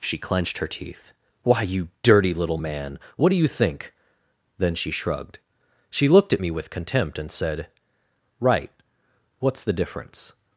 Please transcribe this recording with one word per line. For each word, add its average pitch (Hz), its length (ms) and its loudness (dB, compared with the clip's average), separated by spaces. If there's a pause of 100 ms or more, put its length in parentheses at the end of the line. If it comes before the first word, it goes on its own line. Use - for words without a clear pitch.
She - 160 -6
clenched 92 400 -2
her 90 100 -4
teeth. - 460 -12 (300)
"Why, 120 180 4
you 92 280 -2 (120)
dirty 101 320 6
little 80 240 -2
man! 73 440 -6 (180)
What 170 140 2
do 190 40 2
you 165 140 2
think" - 440 -2 (640)
Then 87 160 2
she 82 180 -4
shrugged. - 480 -6 (520)
She - 160 2
looked 196 260 6
at 104 80 0
me 87 120 -2
with 80 180 -8
contempt 85 480 -2
and 78 140 -8
said: 80 360 -4 (720)
"right. 123 300 2 (720)
What's - 240 -2
the 107 100 0
difference?" - 600 -6 (240)